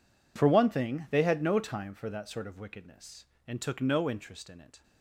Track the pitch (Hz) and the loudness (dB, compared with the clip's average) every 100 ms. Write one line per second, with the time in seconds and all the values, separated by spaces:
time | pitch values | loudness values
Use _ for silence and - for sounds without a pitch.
0 | _ _ _ - 147 185 240 139 117 147 | _ _ _ 4 6 8 6 0 -2 -4
1 | 156 143 165 160 156 208 220 107 98 98 | 0 2 2 2 2 0 -2 -8 -8 -10
2 | 110 104 104 113 101 92 104 104 85 60 | -8 -8 -8 -10 -10 -12 -14 -16 -20 -20
3 | - - _ _ - 120 - 127 131 147 | -20 -20 _ _ -10 -6 -4 -2 2 2
4 | 165 113 - 92 - 87 73 - _ _ | 0 -4 -10 -18 -18 -20 -20 -20 _ _